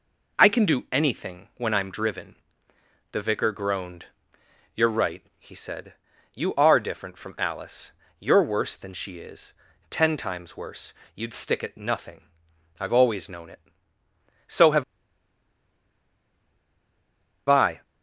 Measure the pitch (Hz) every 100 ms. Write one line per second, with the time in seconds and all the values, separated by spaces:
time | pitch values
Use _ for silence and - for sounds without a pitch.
0 | _ _ _ - 202 220 196 143 - 139
1 | 151 - 101 90 - _ 117 107 95 101
2 | 110 95 90 - _ _ _ _ _ _
3 | _ 107 101 107 113 101 101 98 90 87
4 | - _ _ _ _ _ _ - 117 110
5 | 90 90 _ _ - 92 - 85 92 -
6 | _ _ _ - 113 - 151 139 101 98
7 | 92 - 98 85 90 80 82 - - _
8 | _ _ 107 190 143 104 - - 95 92
9 | - 87 85 - - _ _ _ _ -
10 | 160 156 104 90 87 - 85 - - -
11 | - - 117 - - 131 107 - 107 113
12 | - 82 _ _ _ _ _ _ 98 120
13 | 123 104 - 87 82 - _ _ _ _
14 | _ _ _ _ _ - 165 147 - _
15 | _ _ _ _ _ _ _ _ _ _
16 | _ _ _ _ _ _ _ _ _ _
17 | _ _ _ _ - 139 98 82 _ _